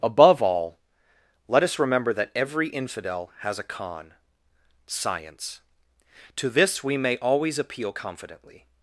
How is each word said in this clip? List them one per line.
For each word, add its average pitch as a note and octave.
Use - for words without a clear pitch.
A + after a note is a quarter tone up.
Above C#3
all, F2
let B2+
us F3
remember B2+
that G#2
every D3+
infidel F#2+
has G#2
a G#2
con E2
science. D#2+
To C3+
this D#3+
we C#3
may B2+
always C#3+
appeal A2+
confidently. -